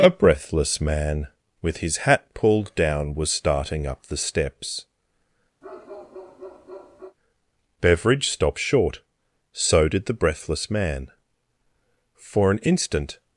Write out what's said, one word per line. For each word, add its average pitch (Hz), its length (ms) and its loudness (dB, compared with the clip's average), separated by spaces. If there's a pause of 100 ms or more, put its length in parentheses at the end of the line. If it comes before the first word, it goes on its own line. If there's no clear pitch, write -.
A 185 60 10
breathless 80 720 2
man 76 460 -2 (340)
with 82 160 -2
his 80 200 -4
hat - 260 2 (100)
pulled 107 400 0
down 73 400 0
was 76 180 -4
starting 73 560 -2
up 65 200 -8
the 73 100 -8
steps. - 720 -6 (3000)
Beveridge 107 480 2
stopped - 280 -2
short; 98 440 0 (500)
so 80 340 2
did 90 200 -2
the 123 80 -4
breathless 80 560 -2
man. 80 380 -4 (1080)
For 98 340 2
an 104 100 2
instant 113 580 -2 (180)